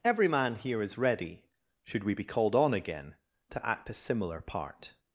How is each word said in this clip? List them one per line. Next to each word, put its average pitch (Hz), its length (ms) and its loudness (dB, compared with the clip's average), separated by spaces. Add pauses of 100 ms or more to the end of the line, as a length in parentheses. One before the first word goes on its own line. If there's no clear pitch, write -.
Every 226 240 4
man 135 280 2
here 113 260 -2
is 101 160 -4
ready, 95 480 0 (380)
should 101 200 -4
we 101 120 2
be 98 100 -4
called 110 320 2
on 139 160 4
again, 78 440 -6 (320)
to - 180 -8
act - 220 -4
a 147 60 -6
similar 87 480 -2
part." - 540 -10 (180)